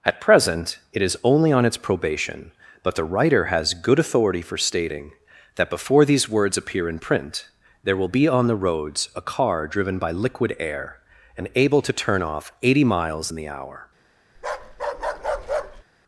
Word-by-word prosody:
At - - 0
present 85 0 +4
it - - -3
is 95 -2 +1
only 150 +6 +5
on 125 -3 +4
its 115 0 +1
probation; 90 -6 -3 0.3
but - - -2
the - - -2
writer - - +3
has 80 +1 +1
good 85 - +3
authority 110 - +1
for 85 - -9
stating 75 -3 -2 0.5
that - - +1
before 145 +3 +4
these 140 -5 +3
words 105 -3 +1
appear 85 - -4
in 80 - -7
print 80 - -4 0.3
there 95 0 +1
will 95 -1 -1
be 130 - +3
on 125 -4 +3
the 115 - +2
roads 80 -7 -2
a - - -8
car 75 -1 -1
driven 95 +2 -3
by 85 -2 -3
liquid 85 - -3
air, - - -7 0.4
and - - -8
able 140 +2 +5
to - - -2
turn 100 -4 0
off 75 -3 -7
eighty 135 +4 +5
miles 80 -8 -1
in 80 - -10
the 80 -1 -10
hour. 65 -3 -13
95 Hz, 170 wpm, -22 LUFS, 80-125 Hz, 0.5 s, only